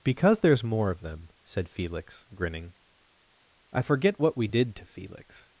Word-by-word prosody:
"Because 180 - +4
there's 150 - +5
more 110 -3 0
of 90 -2 -6
them," 80 0 -13
said 90 -4 -6
Felix, 85 -1 -9
grinning. 85 0 -7 1.0
I 125 - 0
forget 150 +10 +2
what 160 -2 +2
we 115 -3 0
did 115 0 0
to 95 - -16
Felix. - - -18
110 Hz, 160 wpm, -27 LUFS, 85-135 Hz, 1.0 s, there's